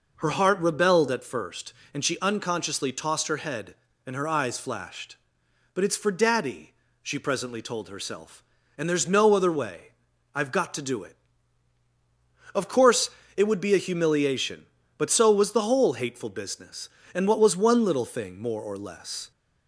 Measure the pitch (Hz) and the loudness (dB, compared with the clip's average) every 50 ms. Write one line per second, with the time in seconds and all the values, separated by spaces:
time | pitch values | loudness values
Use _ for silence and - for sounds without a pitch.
0 | _ _ _ - - 156 - 170 196 190 202 185 165 170 160 139 175 185 185 170 | _ _ _ -4 -4 -2 0 4 4 4 4 4 0 -2 2 2 4 4 6 4
1 | 151 131 127 120 - - - 120 98 85 - - - - _ _ - _ - 143 | 4 2 -2 -6 -6 -8 -8 -8 -8 -8 -12 -14 -16 -16 _ _ -20 _ -10 -6
2 | - - 170 - 185 196 208 202 - 180 175 170 151 - 147 - 147 135 127 - | -4 -4 -4 -2 -2 -2 -2 -2 -2 -2 -4 -2 -4 -4 -4 -2 -4 -4 -4 -4
3 | - 156 156 151 - - 156 139 - 160 131 110 98 92 - _ _ _ _ _ | -4 -2 -2 -2 -2 -4 -4 -6 -4 -8 -8 -8 -10 -12 -20 _ _ _ _ _
4 | _ 135 127 135 143 160 160 151 135 123 117 - - 135 120 98 90 85 - - | _ -10 -8 -6 -4 -2 -2 -2 -2 -2 -4 -6 -8 -8 -8 -8 -8 -12 -14 -16
5 | - - - _ _ _ _ _ _ _ _ _ _ _ _ 180 190 196 196 - | -16 -16 -18 _ _ _ _ _ _ _ _ _ _ _ _ -2 0 0 -2 -2
6 | - 214 185 160 220 226 233 226 165 131 98 78 78 _ _ _ _ _ _ _ | -2 -4 0 2 2 2 2 0 -2 -4 -8 -10 -18 _ _ _ _ _ _ _
7 | _ - 147 135 - 147 131 120 127 123 120 113 110 - 123 110 101 92 98 95 | _ -8 -8 -6 -2 -4 -4 -4 -4 -8 -10 -10 -10 -8 -10 -10 -10 -12 -12 -12
8 | - - 110 85 82 - - - _ _ _ _ _ _ _ - 147 170 175 170 | -10 -10 -12 -14 -14 -20 -20 -20 _ _ _ _ _ _ _ -6 -2 -2 0 0
9 | 127 156 190 208 214 214 208 196 185 180 165 147 120 101 87 - - - _ _ | 0 2 4 6 6 6 6 6 4 2 0 0 -4 -6 -8 -14 -20 -20 _ _
10 | _ _ _ _ _ _ _ 139 147 131 - 196 170 - - 165 143 131 131 104 | _ _ _ _ _ _ _ -4 -4 -2 -2 -4 -4 -4 -8 -10 -6 -6 -6 -6
11 | 87 82 - _ _ _ _ _ _ _ _ _ _ _ _ _ _ _ _ _ | -6 -14 -20 _ _ _ _ _ _ _ _ _ _ _ _ _ _ _ _ _
12 | _ _ _ _ _ _ _ _ _ - _ 196 180 - - 247 262 247 220 - | _ _ _ _ _ _ _ _ _ -4 _ -4 -4 0 4 6 6 8 6 4
13 | - - - - _ _ _ - 196 208 220 180 165 202 202 180 - - 180 170 | -2 -4 -8 -20 _ _ _ 0 2 2 2 0 2 2 2 2 2 -2 -2 0
14 | 165 160 151 147 143 139 135 117 - - 90 78 - _ _ _ _ _ _ _ | 2 2 4 2 2 0 0 -2 -4 -6 -8 -14 -18 _ _ _ _ _ _ _
15 | 151 - - - 226 220 208 196 208 202 - 233 208 214 254 269 247 175 127 117 | -2 0 4 4 6 6 6 4 2 2 2 0 2 2 2 4 4 2 2 0
16 | 127 120 - - - 110 98 107 98 92 - - 92 - - - - - _ _ | -4 -6 -6 -8 -12 -10 -8 -10 -10 -10 -10 -12 -14 -18 -16 -16 -16 -16 _ _
17 | _ - - 180 190 196 220 214 214 214 165 180 208 226 240 240 226 185 156 131 | _ -8 -4 -2 2 2 4 6 6 4 4 4 4 4 4 4 4 2 0 0
18 | 113 - - 127 107 90 90 95 113 120 110 107 113 107 101 98 101 95 82 - | -2 -4 -6 -8 -8 -8 -10 -6 -6 -4 -4 -4 -6 -8 -8 -8 -10 -12 -14 -14
19 | - - - - - - _ _ _ _ _ _ _ | -14 -12 -12 -12 -12 -16 _ _ _ _ _ _ _